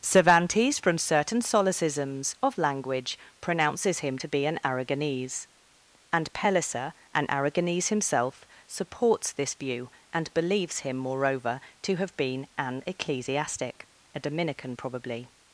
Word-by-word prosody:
Cervantes 185 - +7
from 180 -3 +3
certain 160 +9 +3
solecisms 155 - +1
of 270 -3 +2
language 135 -5 -1 0.2
pronounces 170 +2 +2
him 140 -4 -3
to 150 +5 -7
be 145 -1 +1
an 155 +2 0
Aragonese, 130 0 -2 0.7
and 165 -2 +1
Pellicer, 180 -6 +1 0.2
an 150 -2 +2
Aragonese 175 +5 +1
himself, 140 - +1 0.2
supports 220 +4 0
this 140 -1 -2
view 125 -2 -6 0.2
and 165 -2 -2
believes 175 +1 +1
him, 130 -1 -4
moreover, 130 -1 -1 0.2
to 195 - 0
have 190 0 -4
been 130 +1 -2
an 130 0 -4
ecclesiastic, 150 -5 -3 0.3
a - - -6
Dominican 145 -5 -4
probably. 125 -1 -8
150 Hz, 125 wpm, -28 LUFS, 130-175 Hz, 0.7 s, Cervantes